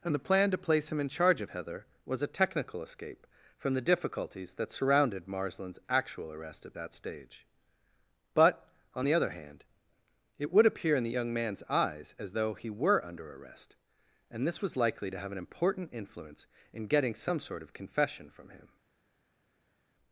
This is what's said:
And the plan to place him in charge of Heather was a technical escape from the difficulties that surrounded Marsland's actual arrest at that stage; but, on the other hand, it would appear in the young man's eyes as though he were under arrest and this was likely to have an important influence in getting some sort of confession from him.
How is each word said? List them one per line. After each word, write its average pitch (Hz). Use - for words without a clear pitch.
And 143
the 143
plan 196
to 185
place 156
him 151
in 143
charge 175
of 101
Heather 87
was 131
a 143
technical 147
escape -
from 135
the 131
difficulties 110
that -
surrounded 131
Marsland's 95
actual 117
arrest 78
at 90
that 82
stage; -
but, 165
on 131
the 143
other 147
hand, 76
it 147
would 214
appear 160
in 123
the 117
young 120
man's 117
eyes 98
as 95
though 110
he -
were 139
under 80
arrest 65
and 117
this 170
was 190
likely 113
to 92
have 98
an 98
important 180
influence 87
in 110
getting 131
some 175
sort 85
of -
confession 95
from -
him. -